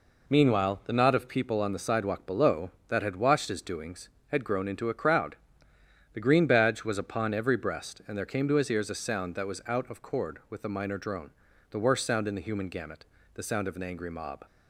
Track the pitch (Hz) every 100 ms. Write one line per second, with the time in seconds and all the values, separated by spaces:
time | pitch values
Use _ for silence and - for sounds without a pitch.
0 | _ _ _ 147 139 104 95 101 - 120
1 | 127 127 - 131 127 107 101 95 - 113
2 | 98 87 - 95 147 80 87 _ _ 113
3 | 104 90 123 147 - 95 - 82 80 92
4 | - _ _ - 110 98 98 98 117 113
5 | 156 160 76 - _ _ _ _ _ _
6 | _ 120 110 160 156 120 110 110 110 101
7 | 92 117 110 107 117 117 98 78 - -
8 | - 104 92 131 139 147 131 110 104 98
9 | - 104 90 87 98 92 - 123 127 113
10 | - 135 85 76 _ 107 107 98 101 98
11 | 107 95 71 _ _ _ _ 110 117 131
12 | - 113 104 101 110 104 95 90 80 78
13 | - _ _ - - 110 95 87 92 87
14 | 87 82 76 69 - _